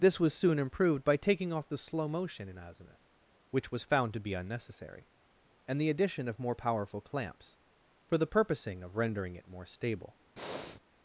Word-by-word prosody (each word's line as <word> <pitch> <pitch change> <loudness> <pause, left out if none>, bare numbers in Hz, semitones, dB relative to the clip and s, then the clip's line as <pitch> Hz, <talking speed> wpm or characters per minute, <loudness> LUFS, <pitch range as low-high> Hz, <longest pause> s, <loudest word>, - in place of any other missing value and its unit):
This 190 0 +8
was 160 -4 +5
soon 170 -3 +5
improved 145 +1 +3
by 145 +1 +6
taking 185 +2 +2
off 155 -2 -3
the 145 - -4
slow 160 +2 -2
motion 155 - -4
in 90 - -14
azimuth, 85 -2 -17 0.5
which 135 0 0
was 120 -2 -4
found 130 -7 +3
to 115 - -5
be 105 -1 -4
unnecessary, 95 +6 -8 0.6
and 130 +2 -1
the 155 +1 +3
addition 155 -5 +1
of 110 - -6
more 120 -1 -1
powerful 110 -4 -2
clamps, - - -7 0.5
for 165 - +4
the 160 0 +2
purposing 155 - +2
of 90 +2 -13
rendering 105 -6 -1
it 85 - -16
more 90 0 -14
stable. 115 +4 -5
130 Hz, 180 wpm, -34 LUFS, 105-160 Hz, 0.6 s, This